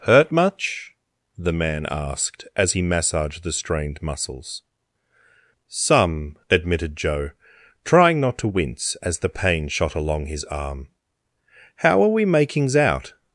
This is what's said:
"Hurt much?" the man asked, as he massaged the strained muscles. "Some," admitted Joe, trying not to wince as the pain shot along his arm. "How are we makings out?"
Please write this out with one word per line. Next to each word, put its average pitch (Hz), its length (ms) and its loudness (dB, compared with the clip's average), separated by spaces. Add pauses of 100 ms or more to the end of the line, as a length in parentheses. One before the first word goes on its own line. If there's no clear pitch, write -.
"Hurt 139 280 6
much?" - 640 -2 (420)
the 85 160 0
man 78 360 -2
asked, 71 560 -6 (100)
as 95 180 2
he 95 80 0
massaged 82 640 -2
the 82 80 -6
strained 76 500 -4
muscles. 69 600 -10 (1040)
"Some," 80 720 0 (120)
admitted 85 460 0
Joe, 73 360 -4 (520)
trying 170 360 4
not 127 200 0
to 113 80 -2
wince 87 560 -2
as 87 180 -4
the 90 100 -2
pain 82 380 -2
shot - 280 -2
along 76 320 -2
his 73 180 -8
arm. 69 440 -8 (880)
"How 180 240 4
are 208 80 4
we 220 160 2
makings 147 500 2
out?" 104 380 2 (200)